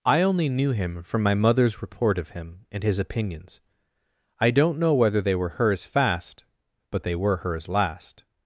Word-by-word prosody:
I 160 - +4
only 180 -5 +2
knew 135 +2 0
him 90 -7 -4
from 110 +5 -2
my 100 -1 +3
mother's 115 +2 +3
report 105 -6 -1
of 85 -3 -5
him 85 +2 -13
and 100 0 -7
his 105 -3 +1
opinions; 95 -4 -6 0.8
I 115 - +5
don't 150 +5 +3
know 165 -3 +3
whether 110 -4 +3
they 95 -1 0
were 90 -1 -2
hers 100 -2 0
fast; - - -1 0.4
but - - -4
they 85 - -2
were 100 +2 0
hers 85 -2 -6
last. 90 -5 -3
105 Hz, 185 wpm, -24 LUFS, 90-120 Hz, 0.8 s, I